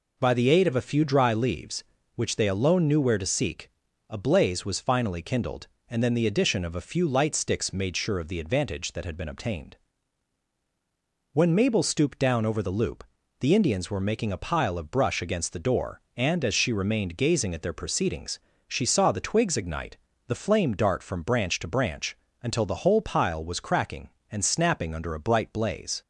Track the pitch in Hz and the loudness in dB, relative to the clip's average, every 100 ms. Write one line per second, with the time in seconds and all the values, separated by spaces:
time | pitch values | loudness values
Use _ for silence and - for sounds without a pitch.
0 | _ _ 127 123 123 170 175 127 - 143 | _ _ 2 4 6 6 4 0 0 0
1 | 151 139 123 110 127 85 107 - - _ | 4 4 4 2 0 -2 -8 -12 -12 _
2 | _ - 113 - 104 95 139 180 151 151 | _ -6 -4 0 0 2 2 4 4 2
3 | 127 104 95 - 104 73 - _ _ _ | 2 0 0 -2 -2 -4 -16 _ _ _
4 | _ 107 123 185 120 90 101 92 - 127 | _ -4 2 4 4 0 -4 -4 0 0
5 | 113 87 80 127 82 - - _ _ 117 | 0 -4 -4 -2 -2 -8 -14 _ _ -2
6 | 120 120 113 104 190 107 85 87 - 165 | 0 2 2 2 0 0 -2 -6 -4 -2
7 | 175 127 151 - - 95 - 92 95 85 | 2 2 0 -2 -2 -2 -2 -2 -2 -2
8 | - 92 78 87 80 135 147 73 - 90 | -2 -4 -2 -6 -2 -2 -2 -6 -6 -8
9 | 82 80 80 69 120 87 - - _ _ | -8 -8 -8 -6 -6 -6 -8 -20 _ _
10 | _ _ _ _ _ _ _ _ _ _ | _ _ _ _ _ _ _ _ _ _
11 | _ _ _ 139 170 170 262 214 - - | _ _ _ 2 4 4 4 2 0 2
12 | 147 - 131 120 110 110 95 98 98 60 | 0 2 0 2 0 0 -2 0 -2 -4
13 | - _ _ _ 131 208 175 95 85 98 | -18 _ _ _ 2 4 4 0 -2 -2
14 | 98 107 110 90 - 165 120 87 78 131 | -2 -2 -4 -4 -2 0 0 -2 -2 0
15 | 110 - 87 90 85 90 127 110 62 - | 0 0 -4 -4 -4 -4 0 0 -2 -10
16 | _ - 131 175 123 - - 104 95 110 | _ -4 -2 0 0 0 0 0 0 0
17 | 95 82 135 170 107 82 87 78 82 - | -2 0 0 2 0 -4 -6 -6 -6 -2
18 | 95 71 - - _ _ _ - 120 - | -2 -4 -10 -12 _ _ _ -4 0 4
19 | 185 95 - 214 226 123 87 73 57 - | 4 2 0 0 2 -2 -4 -6 -8 -16
20 | _ _ - 123 - 214 160 98 104 87 | _ _ -8 -6 2 2 2 2 2 2
21 | - 90 82 120 90 - 87 123 117 73 | -4 -6 0 0 0 -4 -2 0 -2 -4
22 | - - _ _ 120 117 98 98 175 214 | -8 -10 _ _ -4 -2 0 2 4 2
23 | - 156 107 80 82 87 - 170 110 69 | 2 0 0 -2 -6 -8 -2 -2 -2 -8
24 | 65 _ _ 107 92 - 170 151 82 80 | -14 _ _ -4 -2 0 0 0 -4 -4
25 | 85 78 92 113 92 107 110 78 - - | -6 -4 2 2 0 -4 -4 -4 -8 -10